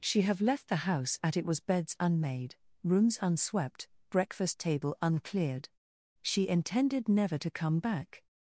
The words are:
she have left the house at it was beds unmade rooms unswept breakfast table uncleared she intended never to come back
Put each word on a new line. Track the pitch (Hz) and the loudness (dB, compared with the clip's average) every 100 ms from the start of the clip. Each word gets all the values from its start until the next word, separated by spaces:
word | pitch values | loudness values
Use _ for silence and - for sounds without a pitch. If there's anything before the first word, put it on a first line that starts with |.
she | - 214 | 2 2
have | 190 190 | 2 2
left | 214 277 - | 0 0 -2
the | 175 165 | -2 0
house | 156 127 - | 0 -2 -2
at | 160 175 | -2 -2
it | |
was | 165 160 | -2 -4
beds | - 180 165 - | 0 -2 -2 -2
unmade | 175 165 147 127 127 - - _ | 0 2 0 -4 -8 -12 -20 _
rooms | 170 185 233 214 | 2 4 4 2
unswept | 185 170 - 208 131 - - - _ | 0 0 0 -2 -2 -6 -20 -20 _
breakfast | 185 190 - 185 - | 0 0 -2 -4 -2
table | 170 147 143 - | -2 0 -2 -2
uncleared | 165 160 - 202 156 127 - _ _ _ _ _ | 0 0 -2 -2 -2 -4 -10 _ _ _ _ _
she | - - 190 | -4 -2 2
intended | 175 - 220 277 269 220 | 0 0 0 2 0 2
never | 208 202 147 | 2 2 -2
to | 160 | -4
come | - 160 160 | -2 0 0
back | 226 180 165 - _ _ | 0 -4 -6 -16 _ _